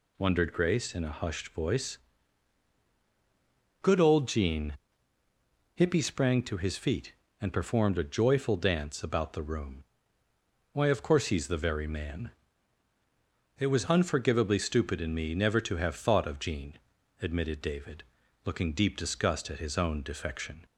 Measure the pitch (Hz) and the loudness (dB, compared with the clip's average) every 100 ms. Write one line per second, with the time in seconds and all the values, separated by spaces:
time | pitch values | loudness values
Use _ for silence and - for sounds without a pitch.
0 | _ _ 95 87 82 - 85 117 - 92 | _ _ 0 2 0 0 0 0 -2 -6
1 | 80 80 85 80 - - 80 131 - - | -6 -4 -6 -6 -10 -6 -2 -2 -4 -12
2 | _ _ _ _ _ _ _ _ _ _ | _ _ _ _ _ _ _ _ _ _
3 | _ _ _ _ _ _ _ _ - 190 | _ _ _ _ _ _ _ _ 2 6
4 | 160 156 127 113 90 78 76 73 _ _ | 6 6 4 2 2 0 -4 -8 _ _
5 | _ _ _ _ _ _ _ - 180 180 | _ _ _ _ _ _ _ 0 2 2
6 | 131 - 131 127 120 98 95 - 147 92 | -2 0 2 2 0 -4 -4 -2 -2 -4
7 | - _ _ _ 101 101 - 117 104 87 | -6 _ _ _ -4 -4 0 2 2 0
8 | 73 - 117 135 127 95 95 82 73 - | -2 2 2 2 0 0 0 0 -4 -8
9 | 82 87 78 - 76 78 71 67 - _ | -4 -2 -2 -6 -6 -6 -8 -14 -20 _
10 | _ _ _ _ _ _ _ 143 143 139 | _ _ _ _ _ _ _ 0 0 0
11 | - 156 - 92 - 85 82 76 76 78 | 4 4 4 -2 0 -2 0 -2 -4 -6
12 | 73 76 117 _ _ _ _ _ _ _ | -8 -8 -12 _ _ _ _ _ _ _
13 | _ _ _ _ _ _ 135 135 - 170 | _ _ _ _ _ _ 0 2 4 4
14 | 180 143 120 117 101 101 - 120 - 90 | 4 2 4 4 4 2 4 2 2 -2
15 | 82 80 80 85 107 113 - 85 85 - | -2 -2 -2 2 2 2 0 -2 -2 0
16 | - 101 76 73 - 76 69 - _ _ | 2 2 2 -6 -6 -6 -10 -16 _ _
17 | _ _ 92 85 78 76 80 71 - - | _ _ -4 -2 -4 -4 -6 -6 -12 -16
18 | - _ _ _ - - 85 78 101 - | -20 _ _ _ -8 -2 -2 2 0 0
19 | 85 - 98 78 - 78 80 92 85 76 | -8 0 0 0 -6 -8 -4 -2 0 -2
20 | 69 - 78 - - 80 - | -6 -8 -8 -8 -12 -14 -20